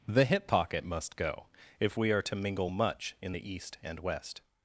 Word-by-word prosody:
The 130 +6 +7
hip 195 +8 +3
pocket 85 - +3
must 85 -4 -4
go, - - -2 0.3
if 105 -1 +2
we 110 -1 +3
are 105 -1 +5
to - - -2
mingle 100 -2 -1
much 100 +4 0
in 95 -1 -5
the 90 +3 -6
East 95 -2 -8
and - - -8
West. - - -5
100 Hz, 205 wpm, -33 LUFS, 90-110 Hz, 0.3 s, The